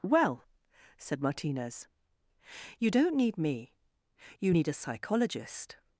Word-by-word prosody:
"Well," 325 Hz, +2 st, +4 dB, 0.5 s
said 150 Hz, -2 st, -6 dB
Martinez, 135 Hz, -3 st, -3 dB, 0.9 s
"you 225 Hz, -2 st, +3 dB
don't 295 Hz, +8 st, +5 dB
need 235 Hz, -6 st, +2 dB
me. 140 Hz, -7 st, -3 dB, 0.6 s
You 190 Hz, -2 st, +3 dB
need 165 Hz, -3 st, +4 dB
a 150 Hz, -, 0 dB
psychologist." 215 Hz, -, -3 dB
160 Hz, 110 wpm, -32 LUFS, -, 0.9 s, don't